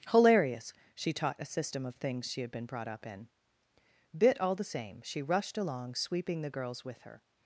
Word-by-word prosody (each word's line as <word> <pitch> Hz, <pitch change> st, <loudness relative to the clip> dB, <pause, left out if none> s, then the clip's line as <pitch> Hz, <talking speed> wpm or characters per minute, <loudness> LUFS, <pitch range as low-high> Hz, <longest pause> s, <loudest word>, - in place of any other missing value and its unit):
hilarious,... 205 Hz, -, +7 dB, 0.2 s
she 165 Hz, -, -2 dB
taught 145 Hz, -2 st, -1 dB
a 155 Hz, -, -8 dB
system 140 Hz, -3 st, -4 dB
of 125 Hz, -, -7 dB
things 125 Hz, -2 st, -5 dB
she 130 Hz, +1 st, -4 dB
had 120 Hz, -, -6 dB
been 120 Hz, 0 st, -8 dB
brought 120 Hz, -2 st, -7 dB
up 110 Hz, -1 st, -10 dB
in. 110 Hz, 0 st, -12 dB, 0.9 s
Bit 240 Hz, +3 st, +6 dB
all 185 Hz, 0 st, +2 dB
the 210 Hz, -, -4 dB
same, 115 Hz, -, -8 dB
she 150 Hz, -, -5 dB
rushed 185 Hz, +8 st, 0 dB
along 125 Hz, -10 st, -4 dB
sweeping 175 Hz, +4 st, -2 dB
the 150 Hz, -, -4 dB
girls 125 Hz, -3 st, -7 dB
with 125 Hz, -2 st, -11 dB
her -, -, -18 dB
135 Hz, 200 wpm, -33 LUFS, 120-175 Hz, 0.9 s, hilarious